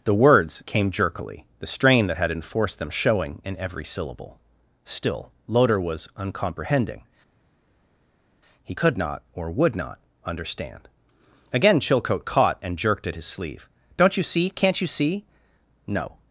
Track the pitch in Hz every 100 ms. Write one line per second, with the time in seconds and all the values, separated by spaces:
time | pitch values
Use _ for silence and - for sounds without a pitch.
0 | - 101 139 123 80 - - 110 98 90
1 | 87 - 52 52 _ _ - - 131 127
2 | 98 82 85 82 - 113 104 - 78 -
3 | 127 107 76 - 98 95 92 87 76 -
4 | 76 60 - - _ _ _ _ - -
5 | 120 67 - _ - 113 123 101 85 80
6 | - - 98 - 92 85 78 139 113 53
7 | _ _ _ _ _ _ _ _ _ _
8 | _ _ _ _ _ _ - 95 165 101
9 | 80 71 _ - 82 90 165 98 65 50
10 | _ _ - 82 80 - 76 50 - _
11 | _ _ _ _ _ 127 196 170 - 131
12 | - 98 - - 104 - 92 85 110 101
13 | 90 80 - - 82 55 - _ _ -
14 | 185 196 170 175 180 - 190 185 180 -
15 | 147 202 _ _ _ _ _ _ - 98
16 | - - _